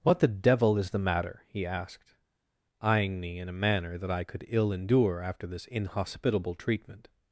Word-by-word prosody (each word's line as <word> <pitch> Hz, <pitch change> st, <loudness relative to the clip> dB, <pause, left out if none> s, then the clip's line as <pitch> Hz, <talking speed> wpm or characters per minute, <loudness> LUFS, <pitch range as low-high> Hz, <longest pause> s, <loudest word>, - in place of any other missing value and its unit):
"What 175 Hz, +2 st, +5 dB
the -, -, +6 dB
devil 110 Hz, +1 st, +5 dB
is 95 Hz, -2 st, -2 dB
the 100 Hz, -2 st, -1 dB
matter?" 85 Hz, -1 st, -1 dB
he 100 Hz, -3 st, -4 dB
asked, 90 Hz, +1 st, -8 dB, 0.7 s
eyeing 105 Hz, -4 st, +2 dB
me 85 Hz, 0 st, -7 dB
in 90 Hz, 0 st, -9 dB
a 90 Hz, -, -8 dB
manner 95 Hz, -3 st, +1 dB
that 95 Hz, +1 st, -6 dB
I 90 Hz, -1 st, -1 dB
could -, -, -11 dB
ill 110 Hz, -3 st, +2 dB
endure 95 Hz, -1 st, +3 dB
after 90 Hz, -1 st, -7 dB
this 90 Hz, -1 st, -10 dB
inhospitable 100 Hz, -3 st, -2 dB
treatment. 110 Hz, +3 st, -4 dB
95 Hz, 180 wpm, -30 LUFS, 90-110 Hz, 0.7 s, the